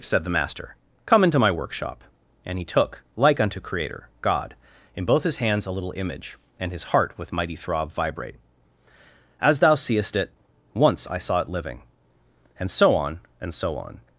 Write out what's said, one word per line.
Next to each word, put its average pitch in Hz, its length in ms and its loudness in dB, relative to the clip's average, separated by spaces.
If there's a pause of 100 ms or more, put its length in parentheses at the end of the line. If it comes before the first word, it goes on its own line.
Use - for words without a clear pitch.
"Said 95 220 0
the 82 60 -6
master: 80 460 -4 (300)
'Come 214 180 6
into 151 160 4
my 107 120 6
workshop.' - 520 -6 (420)
And 92 120 -6
he 90 80 -6
took, - 380 0 (120)
like 143 240 4
unto 101 220 -2
Creator, - 480 -6 (120)
God! 82 340 -2 (400)
in 92 100 -4
both 143 180 2
his 156 140 -2
hands 107 280 0
a 98 60 -6
little 92 240 -6
image, 82 420 -6 (220)
And 92 120 -4
his 87 140 -8
heart - 320 0
with - 140 -10
mighty 85 240 -2
throb 78 360 -4
vibrate. 71 440 -6 (1040)
'As 147 200 4
thou 156 160 6
seest 110 400 0
it, 95 160 0 (420)
once 123 340 4
I 90 100 -6
saw 90 220 0
it 82 100 -4
living.' 78 340 -8 (760)
And 95 100 -4
so 170 260 4
on, 78 260 -2 (200)
and 85 140 -6
so 82 220 -4
on. 50 240 -12 (180)